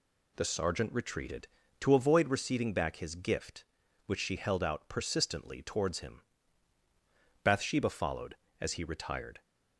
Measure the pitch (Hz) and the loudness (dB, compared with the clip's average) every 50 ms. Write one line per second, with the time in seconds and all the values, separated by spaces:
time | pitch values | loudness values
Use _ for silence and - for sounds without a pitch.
0 | _ _ _ _ _ _ _ - 85 - - - 80 87 87 - 117 - - 120 | _ _ _ _ _ _ _ -4 -2 -2 0 0 0 0 2 2 -2 0 0 -4
1 | - - - - 65 62 67 62 - - _ _ _ _ _ _ - 135 139 135 | -4 -4 -6 -6 -6 -6 -8 -10 -10 -14 _ _ _ _ _ _ 4 6 6 6
2 | 123 143 156 170 160 135 135 123 - - 131 120 120 113 95 92 82 80 - - | 8 8 6 6 6 4 0 -2 0 -2 -2 0 0 0 2 2 0 0 -2 -4
3 | 90 80 82 87 92 - 98 - - - _ - - _ _ _ _ _ _ _ | -8 -8 -8 -6 0 0 0 0 -2 -10 _ -20 -20 _ _ _ _ _ _ _
4 | _ - 98 - - - 95 90 - 107 98 90 87 80 78 - _ _ - 120 | _ -4 -2 -2 -2 -4 -4 -4 0 0 0 2 2 0 -2 -4 _ _ -6 -4
5 | - - - 123 - - - 78 - - 65 65 - - - 107 98 95 85 - | -4 -2 0 0 0 0 -2 -8 -8 -10 -12 -12 -12 -4 0 0 0 0 -2 -4
6 | - 65 57 - _ _ _ _ _ _ _ _ _ _ _ _ _ _ _ _ | -8 -10 -14 -16 _ _ _ _ _ _ _ _ _ _ _ _ _ _ _ _
7 | _ _ _ _ _ _ _ _ _ 104 101 98 - - - 147 113 104 - - | _ _ _ _ _ _ _ _ _ 4 4 4 2 0 0 2 2 0 0 0
8 | 87 76 67 60 60 62 - _ _ _ _ _ - - - - 85 76 80 - | -2 -2 -2 -4 -8 -10 -12 _ _ _ _ _ -6 -4 -4 -4 -4 -6 -6 -8
9 | - - 69 65 60 58 - - _ _ _ _ _ _ _ | -4 -6 -6 -6 -6 -10 -14 -18 _ _ _ _ _ _ _